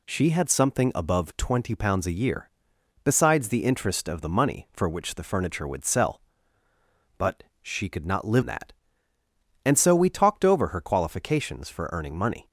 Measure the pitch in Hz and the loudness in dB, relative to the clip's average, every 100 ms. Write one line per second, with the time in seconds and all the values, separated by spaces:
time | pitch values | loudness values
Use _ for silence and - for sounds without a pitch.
0 | - - 151 165 165 - 135 - 127 - | -10 0 2 2 0 2 2 2 0 0
1 | 82 90 82 - - 123 117 107 104 98 | 0 0 0 -6 -2 -2 -2 -2 0 0
2 | 90 87 123 - - _ _ _ _ _ | -2 -2 -2 -4 -10 _ _ _ _ _
3 | - - 156 156 110 120 123 131 101 - | 0 4 4 4 0 0 2 0 0 -4
4 | - 80 78 95 135 - - - 90 82 | -6 -8 -2 0 0 -2 -14 -4 -4 -2
5 | - - 82 98 90 - 73 67 - 127 | -8 -12 -6 -4 -4 -6 -8 -6 -2 0
6 | 110 - _ _ _ _ _ _ _ _ | 0 -2 _ _ _ _ _ _ _ _
7 | _ _ 92 - - _ - - 95 92 | _ _ -4 -4 -20 _ -10 -8 -6 -6
8 | 78 95 107 120 120 - - _ _ _ | -4 -4 2 2 2 -8 -12 _ _ _
9 | _ _ _ _ _ _ 135 143 180 175 | _ _ _ _ _ _ 2 4 6 6
10 | 180 - 202 - 190 190 90 87 - 98 | 4 4 2 4 4 4 2 -2 0 0
11 | 80 87 - 151 - 62 - - 82 85 | 0 -6 -2 -2 -2 -12 -12 -8 -6 -4
12 | 73 156 110 - _ | -6 -4 -4 -4 _